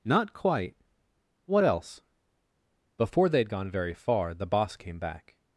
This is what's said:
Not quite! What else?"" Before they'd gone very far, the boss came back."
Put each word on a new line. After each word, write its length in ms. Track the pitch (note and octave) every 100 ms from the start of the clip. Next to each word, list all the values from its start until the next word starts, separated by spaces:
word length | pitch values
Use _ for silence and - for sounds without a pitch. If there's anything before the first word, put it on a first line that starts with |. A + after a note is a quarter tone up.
Not 280 | A2 F3+ G#3+
quite! 440 | - F#3+ C#3+ F2+ _ _ _ _ _ _ _
What 180 | - G3+
else?"" 380 | F3+ E2+ - - _ _ _ _ _ _ _ _ _ -
Before 300 | A2+ - F#3
they'd 220 | D3+ G#2+
gone 240 | G2 G2
very 240 | F#2 F2 E2
far, 400 | - A2+ E2+ E2+
the 100 | F#2
boss 300 | G#2 G#2+ -
came 240 | F2 E2+
back." 400 | E2 E2 _ _ _